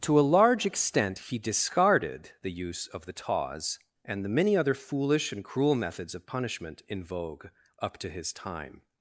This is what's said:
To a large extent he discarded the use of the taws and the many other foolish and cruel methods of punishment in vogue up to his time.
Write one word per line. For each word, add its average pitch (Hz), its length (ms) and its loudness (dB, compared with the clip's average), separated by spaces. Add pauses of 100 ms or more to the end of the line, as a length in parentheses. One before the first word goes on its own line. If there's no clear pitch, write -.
To 151 180 6
a 147 60 8
large 208 400 6
extent 107 540 0
he - 220 -6
discarded 110 920 0 (100)
the 92 120 -4
use 87 360 -6
of - 200 -12
the - 80 -12
taws 78 640 -4 (260)
and 101 180 -6
the 98 60 -4
many 180 260 4
other 139 200 2
foolish 143 580 0
and 101 100 -8
cruel 143 320 2
methods 90 400 -4
of 90 120 -12
punishment 110 600 -6
in 95 160 -6
vogue 82 440 -8 (340)
up 104 180 -4
to 90 120 -8
his 80 200 -8
time. 80 520 -10 (180)